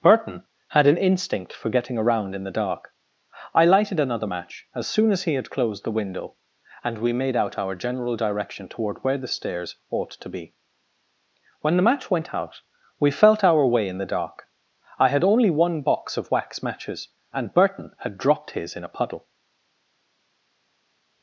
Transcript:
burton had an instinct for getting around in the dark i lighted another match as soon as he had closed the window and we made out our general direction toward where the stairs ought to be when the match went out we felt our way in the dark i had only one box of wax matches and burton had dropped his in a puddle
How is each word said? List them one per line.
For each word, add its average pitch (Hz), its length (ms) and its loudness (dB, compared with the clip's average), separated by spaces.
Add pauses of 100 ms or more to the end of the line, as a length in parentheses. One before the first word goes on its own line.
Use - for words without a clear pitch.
burton 170 400 4 (280)
had 147 180 4
an 143 100 6
instinct 180 560 -2
for - 160 -6
getting 120 260 -2
around 110 380 0
in 95 100 -6
the 95 80 -6
dark 95 400 -4 (600)
i 165 120 4
lighted 190 340 2
another 123 260 -2
match 90 500 -8
as 120 140 -6
soon 220 240 2
as 185 120 -2
he 156 100 0
had 131 160 -4
closed 110 340 -2
the 113 80 -4
window 95 440 -4 (460)
and 117 160 -6
we 120 140 0
made 127 240 -2
out 107 220 0
our 95 180 -4
general 123 400 -4
direction 104 540 -4
toward 107 300 -6
where 135 180 -2
the 131 100 -8
stairs 87 480 -6 (140)
ought 101 220 -4
to - 180 -14
be 87 240 -10 (1040)
when 160 160 0
the 180 60 4
match 262 280 0
went 165 240 -2
out 85 280 -6 (360)
we 143 140 4
felt 214 320 6
our 160 220 6
way 117 220 2
in 92 100 -6
the 95 80 -2
dark 90 400 -4 (520)
i 131 120 4
had 139 140 2
only 214 260 4
one 160 320 0
box - 340 -2
of 110 140 -6
wax - 320 -2
matches - 480 -8 (240)
and 120 200 -6
burton 185 440 2
had 104 180 -8
dropped - 360 0
his 87 260 -6
in 87 80 -10
a - 80 -14
puddle - 340 -6 (1900)